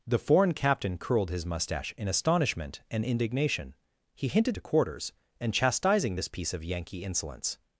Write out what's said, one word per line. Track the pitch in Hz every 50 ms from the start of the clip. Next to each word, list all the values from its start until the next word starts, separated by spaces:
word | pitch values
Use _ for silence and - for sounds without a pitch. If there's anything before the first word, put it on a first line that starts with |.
| _
The | - 120 107
foreign | - - 147 180 196 185 156
captain | - 139 139 139 - - 98 90
curled | 85 - - 127 113 98 82
his | 90 87 85
mustache | 90 85 82 - - 85 69 - - -
in | - 107
astonishment | 98 92 - - 160 170 175 151 - - - 78 71 - - _ _
and | - 110 107
indignation; | 120 120 117 117 110 117 135 151 143 - - 71 65 - _ _ _ _ _ _ _ _
he | - -
hinted | 123 - 208 226 254 208
to | -
quarters, | - - - 160 123 82 71 - - - _ _ _ _ _ _
and | 120 117 104
chastising | - 131 127 - - - 190 208 208 160 110 92
this | 87 - -
piece | - - 85 - -
of | 82 80
Yankee | 85 90 87 85 - - 87 95
insolence. | 98 87 - - 76 65 57 - - - _ _ _ _